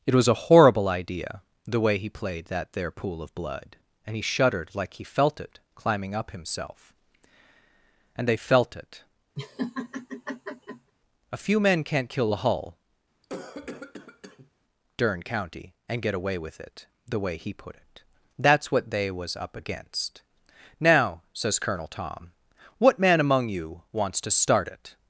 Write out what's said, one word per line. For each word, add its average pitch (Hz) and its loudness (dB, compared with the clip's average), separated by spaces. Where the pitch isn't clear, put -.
It 127 4
was 123 6
a 117 2
horrible 120 8
idea, 90 -6
the 120 -2
way 107 2
he 104 -8
played 87 -8
that 87 -6
there 87 -4
pool 85 -8
of 76 -12
blood 73 -8
and 110 -8
he 110 -4
shuddered 107 0
like 98 -6
he - -14
felt - 0
it - -12
climbing 101 -4
up 110 -6
himself. - -12
And 123 -2
they 117 4
felt 123 2
it. - -18
A 123 -8
few 208 0
men 190 2
can't 135 -4
kill 113 0
a 104 0
hull, 90 -2
dern 98 -2
county 95 -8
and 117 -4
get 107 -2
away 92 -2
with 78 -10
it. - -18
The 113 -2
way 90 -4
he 101 -8
put - -16
it - -20
that's 143 4
what 117 0
they 101 -2
was 90 -8
up - -10
against. - -10
"Now," 135 4
says - -2
Colonel 87 -4
Tom, - -10
"what 240 6
man 175 6
among 131 2
you 82 -6
wants 101 -2
to 107 -6
start 107 2
it?" - -18